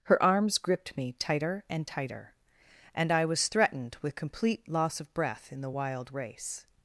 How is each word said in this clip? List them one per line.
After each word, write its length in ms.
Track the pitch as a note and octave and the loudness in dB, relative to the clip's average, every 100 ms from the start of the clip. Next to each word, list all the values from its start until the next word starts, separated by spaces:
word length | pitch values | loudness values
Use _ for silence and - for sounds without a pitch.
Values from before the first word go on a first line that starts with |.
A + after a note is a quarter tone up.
Her 180 | - F#3+ | 6 6
arms 360 | F#3 G3 G#3 - | 6 4 2 0
gripped 400 | - F3+ - - | 0 -2 -2 -6
me 160 | B2+ | -6
tighter 500 | - - D3+ D#3 G3 - | -4 -2 0 0 -4 -6
and 180 | D#3+ | -6
tighter 480 | D#3 - C3 A2 G#2 _ _ _ _ - - | -4 -4 -6 -8 -14 _ _ _ _ -20 -12
and 160 | - E3 | -2 2
I 120 | E3 | 4
was 220 | D#3+ E3 - | 4 0 2
threatened 500 | A3 A3 C3+ A#2+ - | 4 4 2 -8 -6
with 160 | D3+ - | -6 -4
complete 500 | D3+ - A3+ - - | -8 0 0 0 -2
loss 320 | D#3+ D#3+ - | 0 0 -2
of 140 | D3+ | -6
breath 400 | - D3 G#2+ - | -2 -2 -4 -10
in 80 | C3+ | -8
the 100 | C3+ | -6
wild 460 | C#3 C#3 C3 B2+ | -4 -4 -4 -6
race. 520 | C3+ A#2 - - - - _ | -8 -8 -10 -12 -12 -14 _